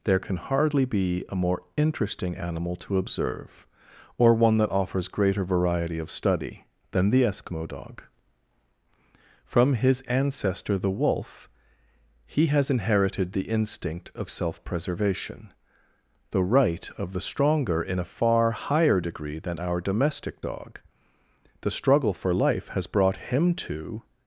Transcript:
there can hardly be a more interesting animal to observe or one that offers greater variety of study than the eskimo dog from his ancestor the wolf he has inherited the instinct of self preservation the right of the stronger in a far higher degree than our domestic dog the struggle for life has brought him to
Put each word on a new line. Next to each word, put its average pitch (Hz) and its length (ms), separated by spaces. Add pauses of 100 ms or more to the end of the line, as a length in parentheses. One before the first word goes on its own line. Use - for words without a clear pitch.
there 95 160
can 95 180
hardly 139 480
be 92 440
a 95 60
more 90 280 (140)
interesting 123 580
animal 87 420
to - 200
observe 82 680 (500)
or 117 160
one 113 240
that 110 140
offers 95 360
greater 98 380
variety 87 540
of 78 120
study 85 540 (260)
than 95 200
the 131 120
eskimo 85 440
dog 69 360 (1400)
from 131 300
his 127 260
ancestor 123 760
the 98 140
wolf 113 580 (760)
he 156 200
has 143 240
inherited 98 640
the 95 160
instinct 107 680
of 98 140
self - 340
preservation 95 880 (760)
the 95 140
right 95 480
of 92 200
the 92 80
stronger 139 640
in 92 160
a 87 60
far 117 460
higher 139 500
degree 80 400
than 87 180
our 87 220
domestic 104 640
dog - 400 (800)
the 101 100
struggle 135 400
for 90 220
life 110 340
has - 200
brought 95 280
him 170 400
to 85 480 (240)